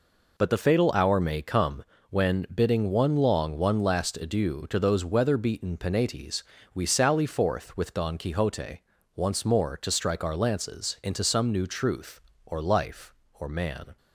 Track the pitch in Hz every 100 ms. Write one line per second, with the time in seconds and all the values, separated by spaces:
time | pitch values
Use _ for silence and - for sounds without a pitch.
0 | _ _ _ _ 101 110 143 165 175 101
1 | 95 98 82 78 - 117 78 71 - _
2 | _ 98 92 95 90 92 117 113 104 104
3 | 139 147 135 90 78 76 95 107 98 87
4 | - 80 90 104 98 69 - 101 98 101
5 | 87 110 127 139 113 110 92 85 90 101
6 | 123 67 71 - - - - 92 87 -
7 | 131 156 151 - 92 62 - - 85 -
8 | 82 82 90 85 107 - 52 - _ _
9 | _ - 92 101 110 117 76 69 - -
10 | 90 85 82 80 117 101 - - - -
11 | 98 95 95 117 117 101 92 - 127 90
12 | - - - _ - 80 82 104 67 -
13 | - _ _ _ 73 78 85 67 - -
14 | _